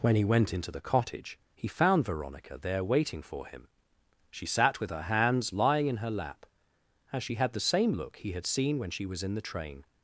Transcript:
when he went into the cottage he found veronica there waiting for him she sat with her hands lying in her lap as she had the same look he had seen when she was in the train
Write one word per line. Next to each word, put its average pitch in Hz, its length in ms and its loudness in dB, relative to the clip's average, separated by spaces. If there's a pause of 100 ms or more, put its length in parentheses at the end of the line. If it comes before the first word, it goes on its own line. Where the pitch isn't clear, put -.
when 117 140 6
he 107 80 6
went 110 280 4
into 90 200 -4
the 78 100 -8
cottage - 580 -2 (140)
he - 140 -8
found 170 380 4
veronica 71 540 -6
there 95 240 -2
waiting 110 380 0
for 69 240 -10
him 65 220 -16 (640)
she - 160 -8
sat 131 320 4
with 98 100 -4
her 80 140 -6
hands 113 500 2
lying 143 360 2
in 123 100 -2
her 113 120 -4
lap 85 360 -6 (680)
as 135 100 -2
she - 120 -4
had 123 180 2
the - 80 -4
same 208 320 2
look 82 240 -4
he 104 160 -6
had 87 140 -4
seen 139 320 0
when 98 120 -4
she - 140 -6
was 92 180 -4
in 95 120 -2
the 107 80 -2
train 76 420 -8 (200)